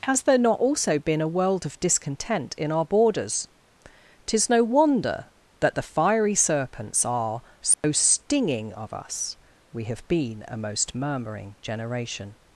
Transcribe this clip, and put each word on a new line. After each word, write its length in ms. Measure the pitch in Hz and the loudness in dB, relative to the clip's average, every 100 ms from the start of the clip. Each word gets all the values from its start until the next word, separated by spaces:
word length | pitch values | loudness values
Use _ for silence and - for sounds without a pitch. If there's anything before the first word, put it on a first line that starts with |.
Has 180 | - 262 | 0 0
there 160 | - 262 | 4 4
not 200 | 233 214 | 4 4
also 380 | 254 302 - 151 | 2 2 0 0
been 240 | 160 156 | 2 0
a 60 | 156 | 0
world 380 | 175 185 190 | 2 2 0
of 140 | 151 - | -4 -2
discontent 760 | 180 - - 139 - 208 117 - | 0 0 -2 -8 -4 -4 -4 -6
in 140 | 151 | -2
our 140 | 160 | 0
Borders? 640 | 160 208 226 175 104 - - _ _ _ - - - _ | 2 4 4 2 -4 -6 -6 _ _ _ -20 -20 -20 _
'Tis 240 | - 220 - | -2 0 4
no 140 | 233 | 4
wonder, 640 | 233 262 311 254 123 - - _ _ _ | 4 4 6 4 0 -4 -10 _ _ _
that 160 | 151 | 0
the 80 | - | 0
fiery 500 | - - 175 220 208 | -4 0 2 2 2
Serpents 720 | 202 - 151 131 - 107 - | 2 2 0 -2 -8 -4 -2
are 380 | 120 120 110 113 - - | 0 0 -2 -6 -12 -8
so 300 | - - 151 | -2 0 2
Stinging 840 | 147 - - _ 285 214 120 107 | 2 2 2 _ 0 2 -2 -6
of 200 | 104 110 | -12 -12
us; 440 | - - - - - - _ _ | -12 -10 -10 -10 -12 -20 _ _
We 120 | 120 | -8
have 240 | 110 113 - | -6 -8 -2
been 360 | 170 127 110 - | 0 0 -6 -10
a 100 | 113 | -8
most 380 | 107 104 - | -6 -4 -4
Murmuring 600 | 123 143 135 110 104 101 104 | -2 -4 -4 -6 -10 -12 -14
Generation. 760 | - 110 113 123 117 - 101 104 _ | -8 -6 -4 -6 -6 -10 -12 -16 _